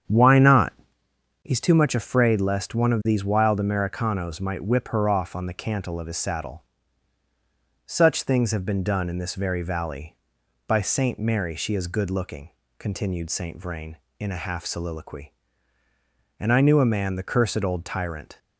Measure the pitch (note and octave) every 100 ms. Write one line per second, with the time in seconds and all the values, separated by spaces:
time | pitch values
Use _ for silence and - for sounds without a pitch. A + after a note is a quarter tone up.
0 | - A2 B2 C3+ C#3 C3 D#2+ _ _ _
1 | _ _ _ _ - B2+ - E3 D3+ A#2+
2 | - B2+ A#2 G#2+ G2 G2 - A#2 A#2+ A2+
3 | A2+ G#2+ G2 G#2+ A2 G#2 G2+ G#2 G2 -
4 | A2+ G2 E2+ E2 F#2+ F#2 F#2+ B2 - A2+
5 | G#2 G2 F2+ F#2 F2+ F2 - G#2+ F2+ E2+
6 | E2 E2 - E2 C#2 C#2+ _ _ _ _
7 | _ _ _ _ _ _ _ _ - -
8 | E3 - - B2+ A2+ G#2 F#2 G2 F#2 G2
9 | F2 F2 F2 - F#2+ F2+ E2+ F2 E2 C#2
10 | D#2+ _ _ _ _ _ - A2 - -
11 | C3 - A2+ A2 F2 D#2 - G2+ F2 G#2
12 | F#2+ F#2+ F2+ D2 C#2+ _ _ _ G#2+ F#2+
13 | G2 F2 E2 - F2 - F2+ E2 D#2+ D#2+
14 | _ _ G#2 F2+ F#2 F2 - - E2+ D#2+
15 | - D2 D2 _ _ _ _ _ _ _
16 | _ _ _ _ G#2+ B2+ C#3+ D3+ B2+ G#2
17 | G2 F#2+ - B2 A2+ G#2+ F#2+ F2+ - F#2+
18 | F2+ D#2 B1 - _